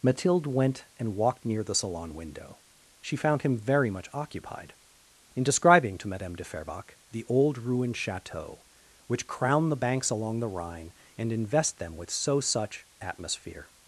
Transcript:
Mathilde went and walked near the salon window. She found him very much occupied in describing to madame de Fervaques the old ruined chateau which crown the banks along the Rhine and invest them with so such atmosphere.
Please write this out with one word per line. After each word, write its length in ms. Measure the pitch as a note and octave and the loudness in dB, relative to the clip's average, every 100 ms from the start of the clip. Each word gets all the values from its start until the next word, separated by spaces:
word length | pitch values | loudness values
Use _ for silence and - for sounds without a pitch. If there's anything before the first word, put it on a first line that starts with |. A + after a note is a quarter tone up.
Mathilde 440 | B2+ B2+ F#3 F3+ D3 | 4 4 4 2 2
went 380 | C3 C3+ C3 - - | 4 4 2 -12 -6
and 180 | A2+ | -4
walked 300 | G2 A2+ - | 2 2 2
near 180 | A#2 A2 | -2 -2
the 120 | G#2 | 0
salon 400 | G2 G2+ E2+ E2 | -2 -2 -6 -8
window. 420 | D#2 D#2+ C#2+ - - - - _ _ | -10 -12 -12 -16 -20 -20 -20 _ _
She 140 | - | -6
found 280 | D3+ D3+ D3 | 0 2 2
him 140 | D3 A#2+ | 2 0
very 320 | G#2+ C#3 B2 | 2 2 2
much 200 | F#2+ - | -2 -8
occupied 600 | C#3 D3 - - - - - - _ _ _ - | -8 -8 -10 -12 -14 -14 -20 -20 _ _ _ -10
in 80 | - | -2
describing 540 | C3 C3+ F3 F3 A#2+ F#2+ | 2 4 8 8 6 -4
to 100 | G#2 | -6
madame 280 | F#2 F#2 | -6 -6
de 80 | E2+ | -8
Fervaques 520 | F2 D#2+ D#2 F2 - - - | -8 -8 -8 -10 -12 -20 -10
the 140 | A2+ - | -10 2
old 280 | B2 D3 B2 | 4 4 2
ruined 380 | A#2 B2 B2 | 0 0 0
chateau 680 | A2+ - F#2 - E2 D#2 - - - - - - | -2 -4 -6 -8 -10 -10 -14 -20 -20 -20 -20 -4
which 200 | A#2 - | -4 -4
crown 420 | - B2+ D3 D#3+ | -2 2 4 2
the 60 | |
banks 340 | C#3 B2 C3 - | 0 0 0 0
along 300 | A2 A2 A2+ | -2 -2 -2
the 80 | A#2 | -4
Rhine 460 | F#2 E2+ E2+ E2 - - - | -4 -6 -10 -14 -18 -20 -6
and 160 | A2+ | -2
invest 460 | A2+ G#2+ D3+ D#3 - | -2 2 2 2 -4
them 180 | E2+ D#2+ | -10 -8
with 140 | F2 | -8
so 300 | - - C#3+ | -4 0 0
such 460 | - A#2 G#2+ - - _ | 2 -2 -2 -8 -18 _
atmosphere. 720 | F#2 - E2+ - E2+ E2 - - | -10 -8 -8 -8 -8 -14 -16 -20